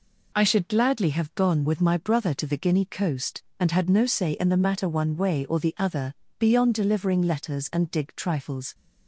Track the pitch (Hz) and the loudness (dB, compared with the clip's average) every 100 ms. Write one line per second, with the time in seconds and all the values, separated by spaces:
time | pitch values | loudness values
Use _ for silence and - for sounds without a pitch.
0 | _ _ _ 208 208 214 175 214 254 269 | _ _ _ 0 2 2 0 0 0 2
1 | 175 147 156 - 190 156 143 160 175 175 | 0 0 -4 0 0 2 0 2 2 0
2 | - 233 202 139 143 139 180 185 190 - | 0 0 0 -4 -4 -2 2 0 0 -2
3 | 196 131 - - - _ 175 165 175 196 | -2 -2 -6 -12 -18 _ 0 2 2 2
4 | 247 - 165 151 180 185 190 196 180 156 | 2 0 -2 0 2 2 2 0 -2 0
5 | 156 156 196 151 135 160 165 - 190 151 | -2 0 0 0 -2 0 -2 -2 -4 -2
6 | 131 - - _ 220 240 247 220 202 208 | -6 -8 -20 _ 2 4 2 2 0 0
7 | 190 185 175 147 - 143 143 170 170 160 | 0 2 2 -2 -4 -6 -2 -2 0 -2
8 | 143 - 180 151 - 135 131 - _ _ | -4 -6 -2 -2 -4 -8 -8 -16 _ _